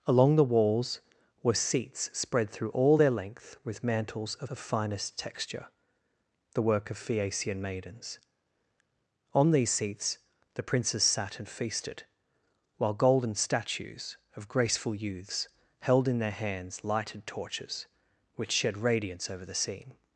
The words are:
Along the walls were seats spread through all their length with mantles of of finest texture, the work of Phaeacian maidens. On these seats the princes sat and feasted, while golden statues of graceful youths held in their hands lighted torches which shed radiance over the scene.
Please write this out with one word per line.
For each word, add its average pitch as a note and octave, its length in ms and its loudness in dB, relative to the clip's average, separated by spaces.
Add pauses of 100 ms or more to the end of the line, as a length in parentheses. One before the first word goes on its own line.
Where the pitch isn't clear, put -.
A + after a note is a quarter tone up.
Along C3+ 280 8
the D#3 80 6
walls A#2 580 2 (420)
were A#2+ 100 4
seats - 580 -2
spread - 380 -2
through - 220 -6
all C#3 260 6
their D3+ 160 6
length G#2 540 -8
with A2 180 -8
mantles A2 540 -2
of C3+ 120 -10
of B2 120 -10
finest G#2+ 640 -4
texture, - 480 -10 (880)
the A#2+ 80 2
work G#2+ 280 2
of G#2+ 60 -8
Phaeacian G2+ 640 -2
maidens. F#2+ 600 -8 (1120)
On D3+ 160 6
these C3 200 4
seats - 480 -4 (360)
the - 80 -6
princes A#2 400 0
sat - 380 -2
and G#2 80 -10
feasted, - 560 -8 (720)
while G#2+ 160 2
golden B2 420 4
statues - 840 -4 (200)
of G#2+ 100 -14
graceful A#2 480 0
youths G2 540 -6 (320)
held C3 260 4
in B2 120 0
their A2 120 0
hands F#2+ 540 -6
lighted G#2+ 420 -4
torches - 600 -10 (500)
which A2+ 160 -6
shed G#2 240 0
radiance G#2+ 520 -2
over F#2 160 -10
the F2+ 100 -12
scene. G#2 420 -6 (200)